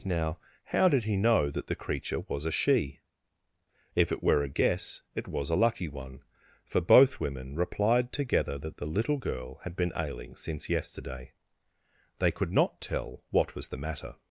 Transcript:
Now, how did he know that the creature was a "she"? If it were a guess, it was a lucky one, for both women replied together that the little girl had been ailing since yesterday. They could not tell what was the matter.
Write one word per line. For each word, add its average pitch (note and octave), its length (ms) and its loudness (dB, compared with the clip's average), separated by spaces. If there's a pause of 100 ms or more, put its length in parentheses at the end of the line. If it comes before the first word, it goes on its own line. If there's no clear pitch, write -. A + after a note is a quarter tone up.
Now, E2 320 0 (280)
how F#3 220 2
did C#3 160 2
he G#2 140 0
know F#2+ 340 2
that C#2+ 160 -4
the - 80 0
creature C#2+ 460 -4
was C#2+ 240 -4
a D#2+ 60 0
"she"? A#2+ 480 0 (960)
If F2 160 4
it - 120 -4
were D2+ 180 4
a C#2+ 80 -2
guess, F#2 520 0 (140)
it B2+ 120 -4
was D2+ 220 -4
a E2 60 2
lucky G2 320 2
one, C2+ 340 -8 (420)
for - 160 0
both A#2+ 400 6
women C2+ 360 -4
replied A2+ 560 0
together E2 460 0
that D2 200 -8
the - 80 -6
little G2+ 320 0
girl C2 480 -6
had F2+ 120 -6
been F2 200 0
ailing B1+ 400 -6
since - 340 -6
yesterday. C#2 600 -4 (880)
They F2+ 100 4
could E2+ 220 -2
not C3+ 280 2
tell B1+ 500 -4
what F2 260 2
was C#2+ 120 -6
the C#2 100 -6
matter. C#2+ 380 -6 (240)